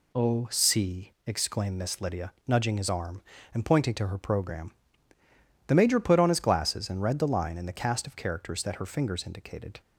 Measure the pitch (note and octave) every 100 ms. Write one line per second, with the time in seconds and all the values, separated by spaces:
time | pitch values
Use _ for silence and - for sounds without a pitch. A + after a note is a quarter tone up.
0 | _ - A#2+ A#2 A#2+ - - A2+ F#2+ F2+
1 | F#2+ _ - G#2+ - - G2+ F#2 F2+ -
2 | F#2+ F2+ F2 _ - A#2+ A2+ G#2 G2 F2+
3 | E2+ F#2 - - - A#2+ - D#3+ C3 G#2+
4 | G2+ G2 - G#2 F2 E2 E2 _ _ _
5 | _ _ _ _ _ _ - D3 A#3+ B3
6 | - F3 F3 E3+ - F2 D2 - G#2+ F#2+
7 | G#2 D3 D3+ A2 E2 E2+ F2 - A#2+ A#2+
8 | - - G2 E2 - E2+ G2+ - F#2+ -
9 | B2+ F#2 - F2+ - - - - _